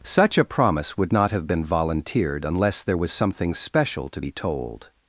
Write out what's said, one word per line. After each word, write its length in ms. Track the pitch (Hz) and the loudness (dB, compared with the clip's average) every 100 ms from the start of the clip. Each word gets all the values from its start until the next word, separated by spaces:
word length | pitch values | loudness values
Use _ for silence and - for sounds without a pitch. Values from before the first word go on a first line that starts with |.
Such 340 | - - 208 - | 0 2 4 4
a 80 | |
promise 520 | - - 117 76 76 - | 2 2 2 2 -2 -2
would 160 | 87 | 2
not 180 | 110 104 | 4 2
have 140 | 104 | 0
been 180 | 80 85 | 0 -2
volunteered 800 | 80 82 80 80 78 127 80 73 | 0 0 2 0 0 0 0 -2
unless 380 | 71 87 101 - | -2 2 0 0
there 140 | - 90 | -2 -2
was 140 | 85 | -2
something 420 | - 104 - 87 | 0 -2 0 -4
special 560 | 82 - 160 143 - 69 | -4 -2 0 0 -4 -8
to 120 | - | -8
be 140 | 71 | -8
told. 600 | - 95 71 60 55 - _ | -6 -4 -4 -6 -10 -18 _